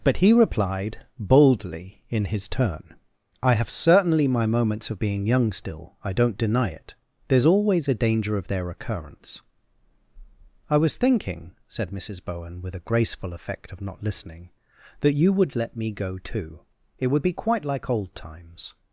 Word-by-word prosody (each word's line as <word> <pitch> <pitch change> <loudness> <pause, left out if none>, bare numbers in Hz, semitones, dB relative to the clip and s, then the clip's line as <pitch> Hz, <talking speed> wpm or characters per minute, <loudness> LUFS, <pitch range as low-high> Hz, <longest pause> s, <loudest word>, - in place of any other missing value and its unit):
But 135 -3 +3
he 200 +5 +7
replied, 105 - +1
boldly, 105 - +3
in 110 -3 -1
his 105 0 -2
turn: 110 -12 -3 0.5
"I 130 -1 +5
have 115 -1 0
certainly 165 -4 +5
my 120 -3 +1
moments 110 -1 0
of 110 -4 -7
being 100 -1 -2
young 120 -2 +3
still; 80 -3 -7
I 100 - -3
don't 120 0 +1
deny 115 0 +1
it. 80 - -15 0.3
There's 130 0 +4
always 185 -3 +4
a 130 -3 0
danger 110 -2 +1
of 95 - -5
their 90 -2 -4
occurrence." - - -7 1.3
"I 150 - +5
was 155 0 +4
thinking," 95 - -1
said 105 -6 -4
Missus 100 -1 -5
Bowen, 85 0 -10
with 95 +1 -8
a 85 - -15
graceful 115 -6 0
effect 85 - -10
of 95 - -14
not 100 -1 -10
listening, 90 -4 -4 0.5
"that 145 -1 +3
you 175 +7 +4
would 190 -10 +1
let 115 +1 -3
me 110 -1 -4
go 95 -2 -6
too. 90 -4 -7 0.4
It 130 - -1
would 145 +2 +1
be 180 - +1
quite 225 0 -1
like 140 -2 -4
old 105 -7 -3
times." 85 +2 -12
110 Hz, 170 wpm, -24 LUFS, 95-135 Hz, 1.3 s, he